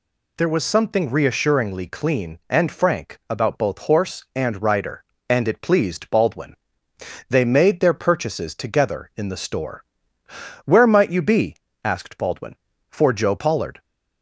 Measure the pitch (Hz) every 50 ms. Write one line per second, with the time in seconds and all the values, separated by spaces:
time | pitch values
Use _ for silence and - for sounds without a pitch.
0 | _ _ _ _ _ _ _ - 170 165 156 165 - - - 220 226 214 - 196
1 | 170 120 120 151 147 131 113 - - 147 147 135 117 101 95 92 92 87 - -
2 | - 160 160 113 90 82 80 - _ _ - 147 175 151 - - 180 180 135 87
3 | 73 - - _ _ _ 117 104 113 104 - _ 110 101 95 - - - 151 160
4 | 185 - - - - _ _ 131 131 120 104 95 104 107 104 101 87 78 73 -
5 | _ _ _ _ _ - 123 123 117 113 107 _ - - 175 185 113 90 82 -
6 | - _ - 110 113 110 98 90 - - - _ _ _ _ _ _ _ _ _
7 | - - - - - _ 120 127 123 120 123 139 170 196 196 175 185 175 160 -
8 | - 170 175 170 - 117 - - 87 80 - - - 110 - 147 139 113 78 69
9 | 76 _ _ - 104 98 92 - - - - 90 78 - - - _ _ _ _
10 | _ _ _ _ _ _ - - - - - - _ - 156 220 247 233 214 202
11 | 202 - 170 180 147 170 226 202 113 78 - _ _ _ _ _ - 110 95 90
12 | - - - - 104 92 85 - - 113 - _ _ _ _ _ _ _ - -
13 | 156 135 117 98 110 101 101 - - 151 165 135 92 65 67 - _ _ _ _
14 | _ _ _ _